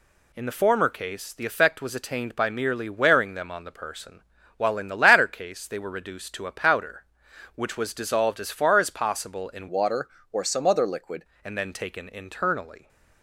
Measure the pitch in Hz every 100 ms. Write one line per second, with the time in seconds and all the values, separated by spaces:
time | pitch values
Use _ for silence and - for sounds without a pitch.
0 | _ _ _ - 123 - 202 233 143 -
1 | 92 98 - - 113 - 160 - 131 123
2 | - 127 120 - 110 113 131 120 113 101
3 | 143 151 101 92 87 87 85 - 78 -
4 | - 90 _ _ _ _ 110 104 98 98
5 | 170 226 113 - 90 95 - 104 101 95
6 | 90 92 - - 92 - 160 139 78 -
7 | _ _ _ - - - 117 - 110 -
8 | 110 113 113 104 98 - 151 202 175 -
9 | 110 101 95 95 92 98 95 92 104 120
10 | - - _ 107 95 131 160 196 110 87
11 | - 82 _ _ 98 104 95 90 95 92
12 | 87 101 95 - 180 151 82 - _ _
13 | _ _